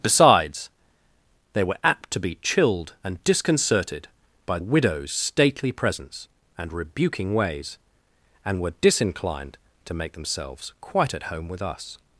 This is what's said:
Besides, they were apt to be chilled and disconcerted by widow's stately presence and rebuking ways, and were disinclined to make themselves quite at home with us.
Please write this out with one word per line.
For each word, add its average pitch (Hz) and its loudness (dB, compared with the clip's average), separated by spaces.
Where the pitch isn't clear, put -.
Besides, 107 6
they 104 2
were 92 -2
apt - 0
to - -4
be 87 -6
chilled 101 0
and 95 -8
disconcerted 143 0
by 90 -2
widow's 92 0
stately - 0
presence - -6
and 82 -8
rebuking 95 -4
ways, 87 -4
and 95 -2
were 87 -4
disinclined 85 0
to - -10
make 80 -6
themselves 69 -10
quite 170 0
at 78 -8
home 82 -8
with 92 -10
us. - -10